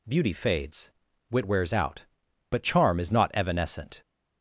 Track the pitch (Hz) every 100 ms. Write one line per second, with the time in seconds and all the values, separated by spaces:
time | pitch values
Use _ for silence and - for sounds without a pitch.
0 | 107 156 120 82 120 82 69 - - _
1 | _ _ _ 120 98 98 87 110 71 -
2 | - _ _ _ _ 120 - 175 135 87
3 | 87 113 101 104 90 87 82 - 73 -
4 | _ _ _ _